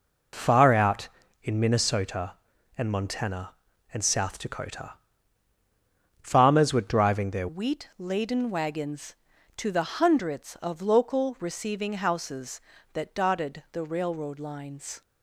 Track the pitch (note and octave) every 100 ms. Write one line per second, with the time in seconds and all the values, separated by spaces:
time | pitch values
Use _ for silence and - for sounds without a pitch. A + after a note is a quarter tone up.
0 | _ _ _ - - A#2+ C#3 A2 G#2 G#2
1 | - _ _ _ - A2 A2+ A#2 - G#2+
2 | F#2+ G2 F2+ - _ _ _ - A2+ G2+
3 | G2 - G#2+ F#2 F#2+ _ _ _ _ A2
4 | - - F#2+ - - - - - - -
5 | _ _ _ _ _ _ _ _ _ _
6 | _ _ - C#3 B2+ D3+ D3 B2+ G#2+ A2+
7 | G#2 G#2 G2 F#2+ F2+ E3 A#3 D4 - -
8 | F3+ F#3+ A3 B3 B3 F3+ D#3 D3+ D3 D3
9 | - _ _ _ _ - G#3+ F3 D#3+ -
10 | E4+ D4 F3 C#3 - - F3 E3 G3 A3+
11 | A#3+ C4+ C4 A#3+ F3 - G#3+ G#3 G#3 G3+
12 | F#3 E3+ - C3+ B2 - _ - _ D#3
13 | D#3 - F#3 F#3 D3 C#3 _ E3+ D#3 E3
14 | F3+ E3 D3 C#3 D3 C#3+ C#3+ C#3 - -
15 | _ _